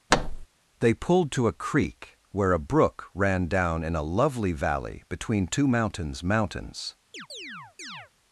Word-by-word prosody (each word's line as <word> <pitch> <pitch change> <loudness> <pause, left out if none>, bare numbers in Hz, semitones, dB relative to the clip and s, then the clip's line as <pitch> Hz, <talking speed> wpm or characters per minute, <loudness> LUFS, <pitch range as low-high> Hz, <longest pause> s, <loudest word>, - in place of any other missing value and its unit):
They 115 -1 +6
pulled 175 +2 +2
to 120 -4 +2
a 105 - +2
creek - - -2
where 95 -1 +2
a 90 - +4
brook 70 - +2
ran 95 -1 +1
down 85 -2 0
in 85 +1 -3
a 75 - -1
lovely 100 - +1
valley 80 - -3
between 100 -5 -2
two 140 +11 +2
mountains 90 - -1
mountains. 105 +3 -2
95 Hz, 130 wpm, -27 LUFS, 85-115 Hz, -, They